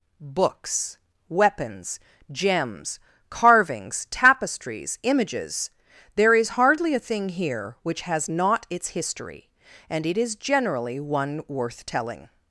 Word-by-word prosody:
Books, 140 Hz, -4 st, -2 dB, 0.3 s
weapons, 165 Hz, -, 0 dB, 0.3 s
gems, 155 Hz, -, -1 dB, 0.3 s
carvings, 210 Hz, -, +4 dB
tapestries, 205 Hz, -, +3 dB
images 250 Hz, -1 st, -1 dB, 0.5 s
there 215 Hz, +2 st, +7 dB
is 225 Hz, +1 st, +2 dB
hardly 305 Hz, +5 st, +5 dB
a 255 Hz, -, +1 dB
thing 210 Hz, -5 st, -4 dB
here 125 Hz, -, -5 dB
which 165 Hz, 0 st, -4 dB
has 160 Hz, -3 st, -2 dB
not 190 Hz, +8 st, +1 dB
its 175 Hz, 0 st, -5 dB
history, -, -, -7 dB, 0.4 s
and 160 Hz, -1 st, -4 dB
it 170 Hz, +4 st, -2 dB
is 230 Hz, -1 st, 0 dB
generally 205 Hz, -, -1 dB
one 145 Hz, +1 st, -4 dB
worth 120 Hz, -4 st, -7 dB
telling." -, -, -6 dB
175 Hz, 115 wpm, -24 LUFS, 140-230 Hz, 0.5 s, there